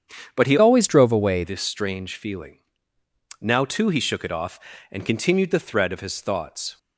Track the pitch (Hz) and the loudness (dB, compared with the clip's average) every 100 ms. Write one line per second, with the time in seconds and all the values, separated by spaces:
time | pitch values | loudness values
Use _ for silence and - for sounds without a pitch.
0 | _ - - - 127 143 220 254 202 151 | _ -20 -10 0 2 6 6 6 4 6
1 | 120 113 101 90 87 98 - - 101 95 | 6 4 2 0 -2 -6 -8 -6 -6 -6
2 | 92 - 107 95 73 _ _ _ _ _ | -10 -10 -8 -10 -12 _ _ _ _ _
3 | _ _ _ - 104 123 139 - 220 156 | _ _ _ -8 0 0 0 0 0 0
4 | - 98 90 85 85 - - - _ 98 | -2 -6 -6 -6 -6 -10 -20 -20 _ -8
5 | - 113 - 190 185 165 - 107 92 90 | -4 -2 0 0 0 -2 -2 -2 -2 -4
6 | 95 - - 95 78 - - - _ | -10 -8 -6 -6 -6 -12 -14 -14 _